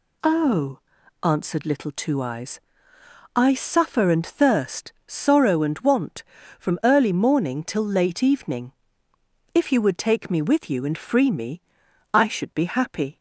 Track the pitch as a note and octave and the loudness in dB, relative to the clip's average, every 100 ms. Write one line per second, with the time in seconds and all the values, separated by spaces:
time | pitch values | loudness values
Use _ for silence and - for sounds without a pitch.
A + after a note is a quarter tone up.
0 | _ _ D#4 E4 D#4 F#3 C#3 C3+ _ _ | _ _ 0 2 2 0 -2 -10 _ _
1 | _ _ E3+ D3+ - D#3 D#3 C#3+ D3+ - | _ _ 0 0 -2 -6 -4 -4 -6 -8
2 | - C#3 B2 A#2 B2 - _ _ _ _ | -4 -4 -4 -8 -12 -16 _ _ _ _
3 | - - - - B3+ C4 - E4+ D#4+ - | -20 -20 -4 0 2 0 0 0 0 0
4 | F#3 E3 E3 - C#4+ F#3+ B2+ - - _ | 2 2 -2 0 2 2 -2 -12 -16 _
5 | _ - - C#4+ B3 E3 D3+ D3+ C4+ C4 | _ -6 2 4 4 2 0 0 0 0
6 | D#3+ - - - - - - F3 A#3+ C#4+ | -2 -12 -20 -20 -20 -8 -4 0 4 4
7 | A#3 F3+ A#3 C#4+ E3 C3+ E3 G#3+ G#3 G3 | 4 2 2 2 0 -4 -4 -4 -2 0
8 | F3+ E3+ C4 C#4 - B2 B2 _ _ _ | 0 0 0 0 -2 -8 -8 _ _ _
9 | _ _ _ _ _ E4+ - B3 G#3 F3+ | _ _ _ _ _ -2 0 0 0 -2
10 | A3+ A3 - E3 D#3 D#4 - B2+ C#3 D#3+ | -2 -2 -2 -2 0 0 0 -4 -4 -6
11 | - A#3+ C#4 D#3 A#2 D#3+ _ _ _ _ | -2 2 2 0 -6 -10 _ _ _ _
12 | _ - A3 - - - F3 B3+ B3+ - | _ 0 0 -4 -6 -4 -2 -2 -4 -4
13 | C#3 - | -8 -6